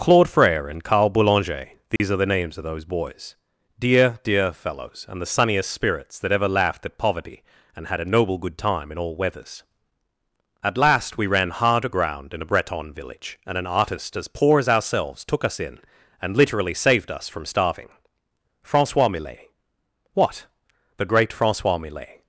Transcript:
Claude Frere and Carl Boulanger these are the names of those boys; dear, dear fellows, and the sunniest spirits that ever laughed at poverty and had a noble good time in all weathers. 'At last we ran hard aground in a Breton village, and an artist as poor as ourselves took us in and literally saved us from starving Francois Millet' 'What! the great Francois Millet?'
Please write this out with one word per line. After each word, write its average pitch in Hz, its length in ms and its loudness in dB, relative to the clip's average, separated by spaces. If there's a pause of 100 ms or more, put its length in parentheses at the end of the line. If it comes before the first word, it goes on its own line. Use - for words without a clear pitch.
Claude 175 260 8
Frere 82 400 2
and 78 160 -10
Carl 107 280 2
Boulanger 101 600 2 (180)
these 104 180 0
are 98 80 0
the 98 160 0
names 87 240 -4
of 76 60 -12
those 80 240 -8
boys; 82 500 -8 (420)
dear, 123 460 4
dear 98 260 2
fellows, 67 600 -10
and 92 100 -8
the - 180 -4
sunniest 110 320 0
spirits 85 480 -4
that 95 140 -2
ever 98 160 2
laughed 95 380 0
at - 100 -12
poverty 85 460 -4 (340)
and 82 120 -12
had 87 120 -4
a 87 100 -6
noble 98 280 2
good 85 180 -6
time 82 340 -4
in 78 60 -10
all 85 180 -4
weathers. 87 480 -6 (1040)
'At 101 140 -2
last 139 400 2
we 107 80 0
ran 95 240 2
hard 117 340 2
aground 76 480 -4
in 82 80 -10
a 85 60 -8
Breton 82 480 -2
village, 67 500 -14
and 92 140 -6
an 90 80 -6
artist 92 500 -2
as - 200 -10
poor 147 220 4
as 127 120 0
ourselves 104 520 -2
took - 220 -4
us - 160 -6
in 69 200 -8 (420)
and 92 120 -6
literally 104 380 2
saved 123 380 0
us 73 180 -10
from - 160 -12
starving 85 460 -2 (720)
Francois 139 480 2
Millet' 76 400 -10 (640)
'What! - 320 0 (500)
the 101 80 -2
great 113 260 2
Francois 104 460 0
Millet?' 73 420 -12 (100)